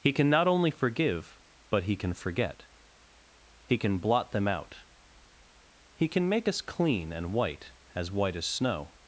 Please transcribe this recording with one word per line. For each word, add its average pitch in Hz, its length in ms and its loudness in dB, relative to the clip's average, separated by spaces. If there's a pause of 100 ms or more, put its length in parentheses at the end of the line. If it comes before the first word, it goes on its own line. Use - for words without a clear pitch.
He 143 100 4
can 143 200 4
not 160 160 4
only 180 240 4
forgive, 120 680 -2 (300)
but 101 140 2
He 101 120 0
can 90 200 -4
forget. 92 500 -4 (1000)
He 123 100 2
can 101 220 0
blot 110 320 0
them 101 160 0
out. 90 320 -4 (1120)
He 165 140 0
can 180 200 0
make 214 220 0
us 196 140 -2
clean 107 500 0
and 85 220 -4
white, 104 400 -2 (200)
as 90 160 -4
white 98 280 0
as 85 100 -6
snow. 98 460 -2 (140)